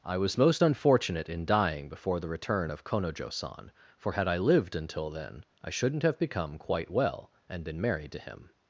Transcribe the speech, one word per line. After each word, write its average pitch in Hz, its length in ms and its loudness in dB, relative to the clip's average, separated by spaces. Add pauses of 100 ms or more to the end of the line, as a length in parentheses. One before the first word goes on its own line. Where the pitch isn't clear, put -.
I 90 140 -4
was 95 200 0
most 151 260 6
unfortunate 127 640 4
in 85 180 -4
dying 82 440 2
before 87 300 -2
the 82 100 -6
return 82 420 -2
of 73 140 -8
Konojo 85 480 -4
San, - 400 -10 (260)
for 98 140 -4
had 95 160 0
I 87 100 2
lived 110 380 2
until 78 340 -4
then 73 340 -10 (200)
I 73 80 -8
shouldn't 139 320 -2
have 160 160 0
become 80 380 -4
quite 85 340 -4
well 107 400 -2 (180)
and 87 140 -6
been 80 180 -6
married 76 320 -2
to - 80 -10
him. - 300 -16 (200)